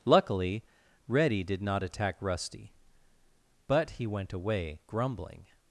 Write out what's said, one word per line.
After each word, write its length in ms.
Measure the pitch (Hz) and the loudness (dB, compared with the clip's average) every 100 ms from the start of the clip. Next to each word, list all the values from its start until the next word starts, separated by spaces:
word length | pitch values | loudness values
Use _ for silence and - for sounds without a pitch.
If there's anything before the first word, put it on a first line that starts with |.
Luckily 580 | - 175 - 98 92 107 - _ _ _ - | 8 6 6 -2 0 -2 -8 _ _ _ 0
Reddy 360 | 123 156 104 | 2 4 2
did 180 | 90 95 | -2 -2
not 220 | 101 98 | -2 -2
attack 340 | 92 - 101 - | -4 -4 -4 -2
Rusty. 520 | 98 90 - - 107 - - - _ _ _ _ _ _ - | -4 -4 -6 -12 -20 -20 -20 -20 _ _ _ _ _ _ 0
But 240 | 143 156 | 2 2
he 160 | - 113 | -6 -4
went 260 | 104 92 | -4 -6
away 460 | 92 95 104 80 76 - | -6 -2 -2 -2 -10 -6
grumbling. 580 | 107 131 101 87 82 95 _ _ | -2 -2 -4 -10 -14 -20 _ _